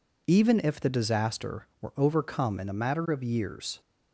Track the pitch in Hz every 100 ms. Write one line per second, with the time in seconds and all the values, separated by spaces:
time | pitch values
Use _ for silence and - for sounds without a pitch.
0 | _ _ - 185 220 220 151 - 135 127
1 | 110 107 110 - - - - _ - -
2 | 143 156 - - 123 95 98 98 120 151
3 | 165 143 123 117 92 - - - _ _
4 | _